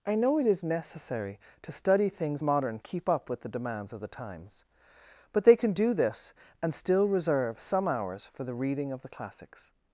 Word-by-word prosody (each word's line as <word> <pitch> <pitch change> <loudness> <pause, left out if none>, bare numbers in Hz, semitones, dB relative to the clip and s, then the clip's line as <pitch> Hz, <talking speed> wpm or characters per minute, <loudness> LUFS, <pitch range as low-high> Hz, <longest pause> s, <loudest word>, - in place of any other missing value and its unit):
I 205 +1 0
know 260 +7 +3
it 270 - +1
is 195 -4 +3
necessary 150 -11 -4 0.2
to - - -11
study 195 +1 +3
things 155 -6 -5
modern 145 -6 0
keep 175 - -9
up 165 -9 +1
with 125 - -5
the - - -10
demands 115 -5 -6
of 110 - -11
the 105 - -8
times; 95 0 -13 0.7
but 210 - 0
they 235 - +12
can 230 -3 0
do 220 +6 +3
this - - -1 0.3
and 165 -1 0
still 190 +6 +3
reserve 145 - 0
some 190 -1 +1
hours 100 - -3
for 135 - -11
the 125 -1 -7
reading 140 +2 -3
of 130 0 -8
the - - -14
classics. - - -13
150 Hz, 200 wpm, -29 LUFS, 120-195 Hz, 0.7 s, they